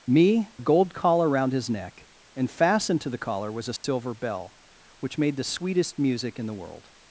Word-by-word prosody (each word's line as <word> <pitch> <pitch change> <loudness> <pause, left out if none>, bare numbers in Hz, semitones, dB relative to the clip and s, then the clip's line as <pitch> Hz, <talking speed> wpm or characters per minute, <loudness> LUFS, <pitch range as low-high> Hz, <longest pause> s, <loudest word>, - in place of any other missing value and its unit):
Me 195 - +6
a - - -22
gold 170 +8 +4
collar 170 -2 +3
round 130 -1 +2
his 125 -3 -2
neck, 95 -6 -7 0.3
and 130 -1 -1
fastened 180 -1 +3
to 140 - -5
the 125 - -6
collar 105 +1 -5
was 115 +2 -7
a 120 - -5
silver 125 -2 -3
bell, 110 - -7 0.4
which 135 +3 -7
made 145 -2 +1
the 130 - -3
sweetest 180 +1 -1
music 125 -4 -1
in 115 - -6
the 110 - -6
world. 95 -4 -15
135 Hz, 205 wpm, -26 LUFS, 120-170 Hz, 0.4 s, Me